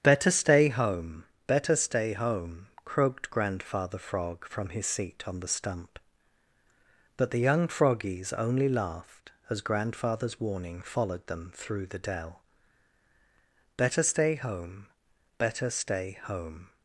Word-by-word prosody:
"Better 140 +6 +8
stay 150 -4 +8
home, 90 - -2 0.2
better 145 +4 +4
stay 110 -7 +2
home," 95 -4 -4 0.2
croaked 135 -2 +1
Grandfather 95 -3 -3
Frog 85 -3 -5
from - - -6
his - - -3
seat - - -3
on 90 -1 -7
the 90 - -9
stump, 90 -3 -3 1.2
but - - +1
the 120 - 0
young 140 +7 +5
froggies 105 - +1
only 125 +5 +2
laughed 95 -9 -4 0.2
as 110 -3 -2
grandfather's 115 +2 -2
warning 90 -5 -5
followed 95 -4 -3
them 85 +2 -8
through 100 -2 -7
the 100 - -8
dell 85 -3 -7 1.3
"Better 125 +6 +3
stay 155 0 +4
home, 100 - -8 0.5
better 115 +2 0
stay 95 -5 -3
home." 90 -2 -9
105 Hz, 125 wpm, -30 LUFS, 90-125 Hz, 1.3 s, Better